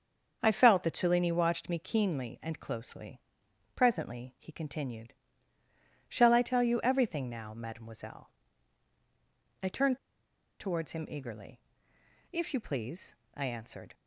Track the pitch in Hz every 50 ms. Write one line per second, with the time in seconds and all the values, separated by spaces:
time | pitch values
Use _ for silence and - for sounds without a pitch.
0 | _ _ _ _ _ _ _ _ - 220 208 - - 240 202 180 - 165 - -
1 | - 175 175 175 180 170 170 170 170 165 170 - - - 175 160 - - - 220
2 | 208 196 160 135 127 117 107 - - 120 - - - - 127 113 117 - - 113
3 | 107 101 - - _ _ _ _ _ _ _ _ _ _ _ - 254 240 226 -
4 | - - 120 120 123 127 _ _ - - - - 156 143 - 151 143 127 117 110
5 | 113 117 - _ _ _ _ _ _ _ _ _ _ _ _ _ _ _ _ _
6 | _ _ - - 240 233 233 240 247 - 254 247 247 240 240 240 - 247 262 269
7 | 247 - - 147 131 123 120 117 110 107 110 117 117 113 113 117 113 113 113 -
8 | - 110 - - - _ _ _ _ _ _ _ _ _ _ _ _ _ _ _
9 | _ _ _ _ _ _ _ _ _ _ _ _ - 185 - - 269 269 254 -
10 | _ _ _ _ _ _ _ _ _ _ _ _ - 196 175 165 160 - - 160
11 | 160 - - 147 131 123 107 110 98 - 123 _ _ _ _ _ _ _ _ _
12 | _ _ _ _ _ _ - 320 330 - - 240 - - 147 123 107 117 165 -
13 | - - - _ _ _ _ - 143 127 120 117 110 - - 101 101 - - _
14 | _